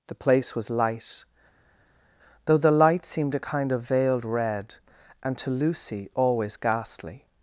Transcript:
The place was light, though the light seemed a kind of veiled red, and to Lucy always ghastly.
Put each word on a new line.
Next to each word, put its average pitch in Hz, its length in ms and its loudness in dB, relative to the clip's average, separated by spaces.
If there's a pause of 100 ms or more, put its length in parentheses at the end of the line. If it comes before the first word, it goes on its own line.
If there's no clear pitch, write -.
The - 80 -10
place 131 400 2
was 113 160 -4
light, 113 540 -4 (1200)
though 156 120 6
the 151 140 4
light 156 340 6
seemed 143 300 -2
a 139 60 -4
kind 139 320 -2
of 120 100 -4
veiled 131 400 0
red, 110 520 -4 (460)
and 131 180 -4
to - 120 -4
Lucy 127 640 -2
always 120 420 0
ghastly. 113 720 -4 (160)